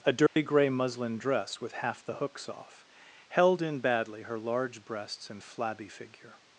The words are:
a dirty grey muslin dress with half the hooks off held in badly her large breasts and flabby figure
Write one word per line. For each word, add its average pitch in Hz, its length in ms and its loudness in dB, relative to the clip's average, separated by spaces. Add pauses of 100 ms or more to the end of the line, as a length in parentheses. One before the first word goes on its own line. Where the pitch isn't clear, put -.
a 143 80 4
dirty 147 300 4
grey 143 260 4
muslin 123 520 -2
dress 117 420 -2
with 117 120 -8
half - 300 -6
the - 120 -8
hooks - 340 -8
off - 380 -16 (420)
held 180 320 4
in 151 200 -2
badly 113 420 0
her 113 160 -6
large 117 440 -4
breasts 107 460 -10
and 101 140 -14
flabby 110 480 -8
figure 113 500 -18 (180)